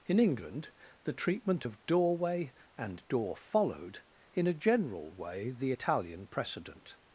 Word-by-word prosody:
In 185 +5 +5
England 235 - +2 0.3
the - - -2
treatment 185 - +1
of 115 -2 -8
doorway 175 -3 +3 0.2
and 95 -6 -7
door 120 -5 0
followed 215 -1 0 0.3
in 180 -3 +2
a 180 - +4
general 190 - +2
way 95 +7 -6
the 130 +1 -1
Italian 105 - 0
precedent. - - -6
165 Hz, 135 wpm, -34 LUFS, 115-180 Hz, 0.3 s, In